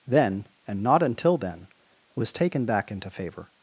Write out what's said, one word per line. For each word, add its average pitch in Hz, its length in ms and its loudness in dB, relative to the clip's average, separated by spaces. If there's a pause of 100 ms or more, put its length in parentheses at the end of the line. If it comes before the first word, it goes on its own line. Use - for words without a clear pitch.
Then, 113 420 2 (200)
and 101 140 -4
not 139 220 4
until 160 340 2
then, 90 300 -8 (480)
was 117 180 -4
taken 160 320 0
back 110 260 0
into 98 180 -10
favor. 87 400 -10 (140)